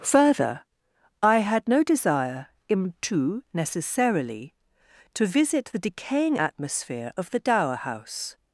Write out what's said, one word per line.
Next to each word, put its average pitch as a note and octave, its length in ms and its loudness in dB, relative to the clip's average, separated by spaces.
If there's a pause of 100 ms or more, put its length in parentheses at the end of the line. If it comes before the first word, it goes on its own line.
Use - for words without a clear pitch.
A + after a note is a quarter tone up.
Further, C4+ 600 4 (600)
I A3 180 6
had A3 300 0
no C#4 140 4
desire C#3+ 640 0 (200)
im F#3+ 340 0
tu F3+ 420 -2 (100)
necessarily D3+ 1000 -2 (600)
to A3 140 0
visit C#4+ 440 0
the G#3+ 80 -4
decaying C#4+ 600 -2
atmosphere C#3 800 -4
of F#3 140 -6
the A#3+ 80 -2
Dower F3+ 380 0
House. - 580 -10 (180)